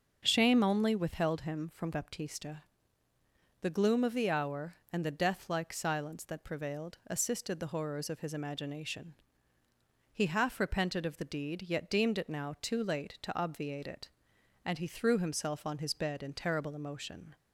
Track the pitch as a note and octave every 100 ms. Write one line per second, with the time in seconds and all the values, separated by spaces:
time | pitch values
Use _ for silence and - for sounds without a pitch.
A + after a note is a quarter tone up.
0 | _ _ - - A#3+ B3 G3 G#3 A3 G#3+
1 | E3+ - D#3+ D#3+ D#3 D#3 D#3+ - E3 D#3
2 | - - D3+ - D3 D3+ _ _ _ _
3 | _ _ _ _ _ _ F3+ E3 G#3 A#3+
4 | B3 A#3+ G#3+ D#3 C#3+ C#3+ D#3+ - _ F3
5 | D#3 D3 F3+ F#3 - E3 E3 - E3 D3+
6 | D3 E3 - D#3+ - D3+ D3 D3 E3 -
7 | - E3+ - A#3+ - E3+ E3 E3 D#3 D3
8 | D3 D#3 D#3 D3+ D3 D3 C#3+ D3+ D3+ -
9 | E3+ - _ _ _ _ _ _ _ _
10 | _ - G3 G3 B3 - F#3+ - F3+ F3+
11 | D#3+ D3 D#3 D3 C#3+ F3 F3+ E3 E3+ G3+
12 | A3+ F#3+ - D3+ C#3+ D#3 - A#3 G#3 D3
13 | - - - - E3+ D3+ D3 C#3+ C#3+ -
14 | - _ _ _ _ _ - D#3+ E3 -
15 | A#3 A#3 E3+ D3 D3+ D3 D#3 D3+ D3+ -
16 | D#3 C#3+ C#3 C#3 F3 D#3+ D3 D3 D3 C#3+
17 | - E2+ D#3+ C#3+ _